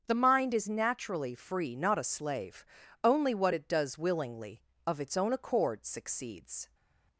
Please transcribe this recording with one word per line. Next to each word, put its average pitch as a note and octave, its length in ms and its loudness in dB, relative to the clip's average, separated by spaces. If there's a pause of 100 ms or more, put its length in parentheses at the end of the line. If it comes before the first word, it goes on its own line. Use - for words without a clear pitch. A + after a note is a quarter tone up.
The A#3 80 2
mind B3+ 400 4
is G#3 120 0
naturally G#3+ 680 -2
free, E3 400 -4
not F3+ 240 2
a C3 40 -4
slave; B2+ 640 -6 (380)
only C4+ 320 4
what F#3+ 180 2
it D#3+ 160 -4
does D3+ 320 0
willingly, A#2+ 640 -4 (240)
of D3 140 -2
its C#3 160 -4
own G#3 160 2
accord, E3 520 0
succeeds. - 840 -10 (500)